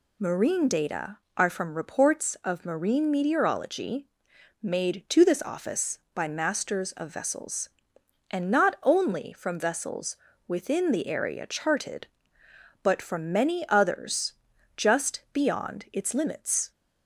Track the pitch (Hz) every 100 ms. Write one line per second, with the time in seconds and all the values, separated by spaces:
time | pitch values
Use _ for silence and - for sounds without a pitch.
0 | _ _ 185 180 247 370 277 170 147 87
1 | - 208 _ - 175 - 170 156 156 -
2 | 277 302 - - - 175 175 160 180 262
3 | 311 285 294 320 190 98 85 - 92 269
4 | - _ _ _ - _ 208 180 180 180
5 | _ 320 359 269 - - - - - -
6 | _ - 160 156 160 214 - 196 185 -
7 | 156 - - - - - - _ _ _
8 | _ _ _ 190 180 262 392 - 254 359
9 | 349 170 - - 185 175 170 165 - -
10 | - - _ _ - 175 - 320 359 190
11 | - 151 - - - - - 294 - 76
12 | - _ _ _ - - - _ 190 185
13 | - 170 160 190 277 349 - 208 196 -
14 | - - - _ _ _ _ - 208 254
15 | - - _ 277 277 - - - - 196
16 | - 247 311 - - - - _ _ _